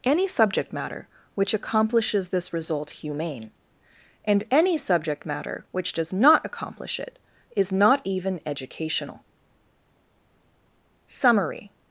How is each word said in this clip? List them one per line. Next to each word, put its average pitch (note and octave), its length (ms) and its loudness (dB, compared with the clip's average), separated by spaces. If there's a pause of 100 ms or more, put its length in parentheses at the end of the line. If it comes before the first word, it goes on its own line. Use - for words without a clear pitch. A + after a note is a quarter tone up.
Any E4+ 240 2
subject G3 460 0
matter C#3 360 -8 (260)
which - 180 0
accomplishes A3 760 0
this F3+ 240 -2
result D#3+ 360 0
humane, D3 600 -6 (760)
and G3+ 260 2
any E4 260 4
subject E3 480 0
matter - 460 -6
which F3+ 220 -4
does E3 180 -2
not C4 340 4
accomplish - 540 -8
it - 200 -10 (360)
is F#3+ 160 2
not G#3+ 320 4
even F#3+ 420 -2
educational. D3 800 -6 (1800)
Summary. G#3 640 0 (180)